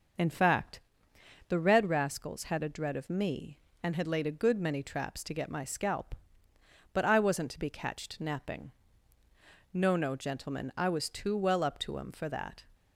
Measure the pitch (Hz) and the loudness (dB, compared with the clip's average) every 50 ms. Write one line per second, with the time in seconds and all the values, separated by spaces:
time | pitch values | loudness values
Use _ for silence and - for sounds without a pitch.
0 | _ _ _ - 175 165 - - 185 175 156 - - - - - _ _ _ _ | _ _ _ 0 0 0 4 4 6 6 6 4 0 -6 -16 -20 _ _ _ _
1 | _ _ _ - - - - - - _ 180 170 160 185 214 233 214 175 165 147 | _ _ _ -20 -20 -20 -20 -20 -4 _ -2 2 6 8 8 8 6 4 2 2
2 | 143 151 - - - 170 170 - - - 170 160 151 151 147 - 156 147 139 139 | 2 0 -4 -8 -8 -8 -8 -8 -4 -4 -2 -2 -2 -4 -4 -4 -4 -2 -2 -4
3 | 135 - 175 190 208 185 135 - - - 143 _ _ _ _ _ - 175 160 165 | -4 -2 -2 0 0 0 -2 -4 -6 -12 -16 _ _ _ _ _ -4 -2 0 0
4 | 175 160 165 160 151 151 151 151 - 233 240 208 175 160 143 139 139 - - 147 | 0 0 0 0 0 -2 -2 2 4 4 4 4 0 0 0 -2 -4 -4 -4 -4
5 | 135 - - - - - 156 156 143 - 156 151 131 - - - - 202 175 - | -4 -4 -8 -12 -10 -8 -6 -6 -6 -4 -6 -8 -6 -8 -6 -2 0 0 0 -2
6 | - - - - - _ - - _ _ _ _ _ _ - - _ _ _ 185 | -4 -8 -12 -14 -12 _ -20 -20 _ _ _ _ _ _ -20 -20 _ _ _ 0
7 | - 185 214 220 208 196 180 - 156 156 - - - 147 - - - 131 - - | 2 4 4 6 6 4 2 2 -2 -4 -4 -6 -6 -6 -6 -4 -6 -6 -6 -6
8 | - - - - 156 156 147 135 - - 76 - - 131 - _ _ _ _ _ | -12 -12 -8 -6 -4 -4 -4 -4 -4 -8 -8 -8 -10 -14 -18 _ _ _ _ _
9 | _ _ - _ _ _ _ _ - - - _ _ _ - 180 185 190 185 170 | _ _ -20 _ _ _ _ _ -20 -20 -20 _ _ _ -2 2 4 4 4 4
10 | 151 135 135 135 - 143 139 127 - 147 139 131 135 131 - - 180 185 170 151 | 2 0 -2 -4 -4 -6 -6 -4 -6 -6 -6 -4 -6 -6 -4 0 0 0 0 0
11 | 147 - - - - 202 208 208 190 185 185 180 160 143 - - - - 139 - | -2 -4 -8 -4 -2 -2 0 2 4 4 4 4 2 0 0 -4 -8 -6 -6 -6
12 | - - - - 165 156 - - 50 - - - - - - _ _ _ _ | -6 -8 -8 -8 -6 -6 -4 -6 -6 -8 -12 -16 -20 -20 -20 _ _ _ _